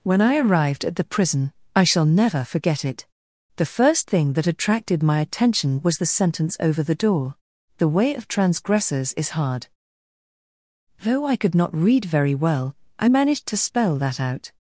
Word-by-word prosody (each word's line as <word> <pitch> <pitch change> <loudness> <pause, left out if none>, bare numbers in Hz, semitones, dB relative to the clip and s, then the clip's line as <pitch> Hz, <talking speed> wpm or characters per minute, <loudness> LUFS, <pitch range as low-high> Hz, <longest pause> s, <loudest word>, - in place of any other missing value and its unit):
When 190 -1 +2
I 240 +7 +4
arrived 165 - +1
at - - -4
the 185 - -1
prison 145 -7 -1 0.2
I 195 - +6
shall 170 -1 +4
never 165 - +2
forget 155 +3 -2
it 130 -4 -6 0.5
the 170 - 0
first 280 - +2
thing 150 -8 +1
that 160 +1 -1
attracted 185 0 -1
my 150 -1 +3
attention 150 - 0
was 170 -2 +1
the 175 - -3
sentence 165 -1 0
over 160 -1 0
the 160 +2 -1
door:" 155 -9 -1 0.4
The 165 - +2
way 210 - +2
of 245 -6 -11
transgressors 180 -8 0
is 155 0 -4
hard." 130 -6 -4 1.3
Though 260 +7 -1
I 265 -3 +1
could 205 -5 -1
not 175 +1 +1
read 210 +8 +2
very 145 -4 +1
well, 140 -3 -2 0.2
I 230 - +3
managed 275 +3 +3
to 210 - -4
spell 205 - 0
that 135 -2 -3
out. 130 0 -5
170 Hz, 175 wpm, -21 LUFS, 145-210 Hz, 1.3 s, I